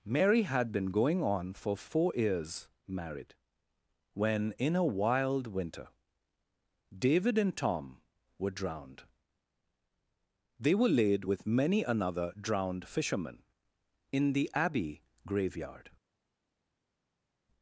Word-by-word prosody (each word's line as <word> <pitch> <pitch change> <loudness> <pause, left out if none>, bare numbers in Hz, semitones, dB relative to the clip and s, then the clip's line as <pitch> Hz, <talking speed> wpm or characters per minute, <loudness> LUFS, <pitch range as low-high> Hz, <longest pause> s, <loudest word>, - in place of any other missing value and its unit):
Mary 195 - +5
had 125 - 0
been 100 -2 -1
going 120 - +2
on 95 - -1
for 100 0 -3
four 160 - +1
years 95 -9 -1 0.2
married, 85 -6 -8 0.8
when 105 +1 0
in 145 +7 +1
a 180 - +3
wild 130 - +1
winter 95 -7 -6 1.1
David 180 - +3
and 200 -4 +2
Tom 70 -8 -3 0.4
were 100 +2 -2
drowned. 80 -8 -8 1.6
They 145 +5 +4
were 240 +5 +5
laid 100 -4 +3
with 95 +1 -2
many 145 - +3
another 90 -6 -1
drowned 95 -3 -2
fisherman - - -3 0.7
in 140 0 +2
the 140 - +1
Abbey 75 -1 -1 0.2
graveyard. 100 -2 -4
105 Hz, 105 wpm, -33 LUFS, 95-140 Hz, 1.6 s, Mary